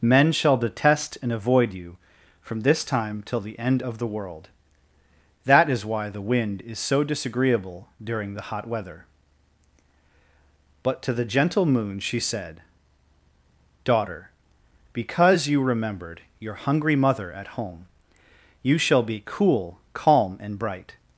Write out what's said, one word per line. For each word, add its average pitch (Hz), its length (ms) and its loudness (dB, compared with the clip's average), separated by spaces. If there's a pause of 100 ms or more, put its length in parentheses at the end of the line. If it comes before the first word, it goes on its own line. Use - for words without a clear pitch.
Men 131 300 6
shall 147 260 2
detest 143 640 0
and 123 100 -2
avoid 117 420 2
you 90 240 -14 (440)
from 110 220 -8
this 147 200 2
time 107 400 -2
till - 160 -4
the 104 200 -10
end 127 240 0
of 117 180 -6
the 120 80 -2
world.' 95 420 -8 (960)
That 151 260 6
is 107 140 -2
why 107 260 -4
the 101 100 -8
wind 107 400 0
is 113 180 -14
so 139 240 2
disagreeable 117 840 -2 (160)
during 104 320 -6
the 101 160 -10
hot 107 180 -6
weather. 92 380 -10 (1800)
"But - 180 -2
to 131 100 -2
the 117 120 -2
gentle 151 400 2
Moon 107 340 0
she 117 220 -4
said: 85 400 -8 (1200)
'Daughter, 92 480 -2 (640)
because 170 560 2
you 143 120 2
remembered 107 600 -4 (180)
your 107 160 -10
hungry 151 400 0
mother 131 380 0
at 95 260 -12
home, 90 300 -10 (720)
you 139 140 4
shall 135 260 4
be 110 220 -6
cool, 113 560 0 (140)
calm, 107 440 4
and 104 180 -8
bright. 98 360 -6 (240)